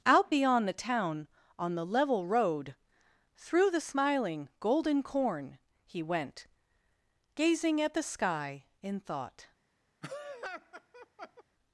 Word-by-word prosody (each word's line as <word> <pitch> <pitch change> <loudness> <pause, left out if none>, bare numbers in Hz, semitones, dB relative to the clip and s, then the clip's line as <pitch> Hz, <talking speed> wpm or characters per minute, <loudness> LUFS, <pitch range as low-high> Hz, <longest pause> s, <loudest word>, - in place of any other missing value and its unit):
Out 365 +2 +8
beyond 260 - +4
the - - 0
town 170 -13 -2 0.3
on 175 0 -2
the 165 -1 -4
level 245 -4 +2
road, 160 - +1 0.6
through 370 +4 +3
the 335 -2 +1
smiling, 265 - 0
golden 285 +5 +2
corn, 215 - -3 0.3
he 170 -3 -7
went, 160 -4 -4 0.9
gazing 315 0 +3
at 305 +1 0
the 325 - -1
sky 145 - -3 0.2
in 195 0 -6
thought. 195 - -9
230 Hz, 105 wpm, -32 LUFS, -, 0.9 s, Out